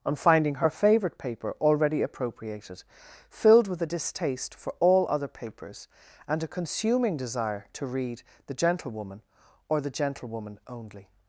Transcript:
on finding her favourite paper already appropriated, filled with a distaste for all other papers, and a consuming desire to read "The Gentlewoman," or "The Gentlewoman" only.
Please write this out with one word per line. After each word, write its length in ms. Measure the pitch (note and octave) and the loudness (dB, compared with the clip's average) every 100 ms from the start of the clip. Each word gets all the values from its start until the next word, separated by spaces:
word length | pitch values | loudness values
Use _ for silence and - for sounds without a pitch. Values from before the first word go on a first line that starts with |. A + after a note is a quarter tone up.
on 100 | - | -2
finding 400 | D3 F3 D#3+ D3+ | 2 4 4 2
her 140 | C3+ D#3+ | 2 0
favourite 480 | - G#3 A3 G3 - | 4 4 4 2 -4
paper 380 | C3 A2+ G#2+ - | -8 -4 -6 0
already 400 | D3+ D3+ D3+ D3+ | 2 4 2 2
appropriated, 840 | A#2+ - B2 - A2 G#2+ - F#2 - - - - _ | -2 -2 -6 -4 -10 -10 -10 -16 -16 -20 -20 -20 _
filled 380 | - A3 A3+ G3+ | 4 8 8 6
with 140 | E3+ | -2
a 40 | |
distaste 680 | D#3+ E3+ - - D#3+ B2+ - | -2 -4 -6 -4 -4 -4 -8
for 200 | - - - | -10 -12 2
all 260 | F3+ F#3 F3+ | 4 4 4
other 200 | D3 C#3 | -2 -2
papers, 600 | - A#2 - F2 G#2+ - _ - - - | -8 -12 -12 -14 -14 -20 _ -20 -20 -6
and 160 | D#3 | -4
a 60 | D#3 | -4
consuming 680 | F3+ E3+ - A3 B3 A#3+ D3+ | -6 -6 -2 0 0 0 -2
desire 500 | B2 A#2+ A2 G2+ - | -4 -2 -2 -4 -8
to 120 | - C3+ | -8 -6
read 360 | C3 B2+ A#2+ _ _ - | -4 -4 -8 _ _ -12
"The 80 | |
Gentlewoman," 680 | B2+ E3+ F3 C3+ A2 G2 G2 _ _ _ _ _ | 0 0 0 -6 -8 -8 -12 _ _ _ _ _
or 120 | D3+ | -2
"The 100 | C#3 | -2
Gentlewoman" 680 | - C#3+ C3+ A#2+ A2+ G#2 G#2 - | -2 -4 -4 -8 -8 -10 -14 -14
only. 440 | B2 G#2+ G2 F#2+ _ | -14 -12 -16 -20 _